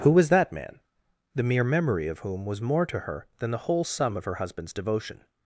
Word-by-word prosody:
Who 145 - +9
was 170 0 +8
that 180 -1 +6
man, - - -11 0.6
the 125 - +1
mere 125 0 +3
memory 130 - +2
of 80 - -6
whom 95 -2 -6
was 100 0 -5
more 150 +10 +2
to - - -4
her - - -8
than 115 - -3
the 115 +6 -5
whole 170 0 +3
sum 140 -9 -1
of - - -8
her 95 -2 -5
husband's 85 -2 -7
devotion? 110 -1 -4
120 Hz, 230 wpm, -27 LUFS, 100-155 Hz, 0.6 s, Who